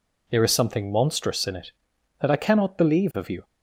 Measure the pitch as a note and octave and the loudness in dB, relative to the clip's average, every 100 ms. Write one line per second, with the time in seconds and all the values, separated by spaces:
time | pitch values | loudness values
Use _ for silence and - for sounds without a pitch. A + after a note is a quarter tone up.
0 | _ _ _ A#2 A2 - A#2 A2+ G2+ G#2 | _ _ _ 0 2 2 0 -2 -2 0
1 | C#3+ - G#2 - - F#2 - _ _ _ | 0 0 -6 -4 -6 -8 -14 _ _ _
2 | _ _ C#3 D3+ - G#3+ G3 - E3 D#3+ | _ _ -2 0 2 2 2 0 2 2
3 | G3 G2 F2+ F2+ _ _ | 0 -4 -6 -10 _ _